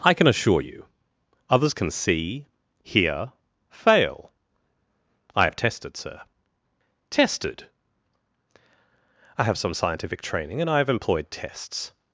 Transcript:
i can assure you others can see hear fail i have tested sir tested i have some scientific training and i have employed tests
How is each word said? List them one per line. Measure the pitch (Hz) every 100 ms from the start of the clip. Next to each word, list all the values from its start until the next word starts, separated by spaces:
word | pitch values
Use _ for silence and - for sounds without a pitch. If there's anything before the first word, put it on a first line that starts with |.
i | -
can | 180 156
assure | 110 - 82
you | 64 - - _ _ _ _ _ _
others | 127 147
can | - 85
see | - - 82 82 131 143 _ _ _
hear | - - 85 73 113 _ _ _ _
fail | - - 214 80 - - _ _ _ _ _ _ _ _ _ _ 104
i |
have | 85 -
tested | 117 - 71 -
sir | 76 76 - _ _ _ _ _ _ _ _
tested | - 269 - 71 - - _ _ _ _ _ _ _ _ _ _ _ _ _ _ _ _ -
i |
have | 127 95
some | 92
scientific | - 87 80 87 -
training | - 87 76 113
and | 165
i | 151
have | 135
employed | 120 - 82 73
tests | - - - - - - _ _